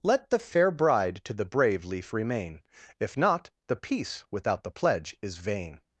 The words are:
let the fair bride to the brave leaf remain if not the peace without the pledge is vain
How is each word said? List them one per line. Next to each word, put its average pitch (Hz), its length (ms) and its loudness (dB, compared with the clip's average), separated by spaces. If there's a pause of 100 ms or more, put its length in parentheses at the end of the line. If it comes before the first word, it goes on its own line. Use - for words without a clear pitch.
let 247 280 2
the 233 80 2
fair 185 320 4
bride 117 540 2
to - 80 -8
the 104 120 -2
brave 101 400 2
leaf 92 280 -6
remain 110 500 -4 (360)
if 107 180 -2
not 175 340 0 (160)
the 127 80 0
peace - 560 -6
without 110 320 -2
the 95 80 -8
pledge 104 500 -2
is 95 160 -8
vain 87 440 -6 (200)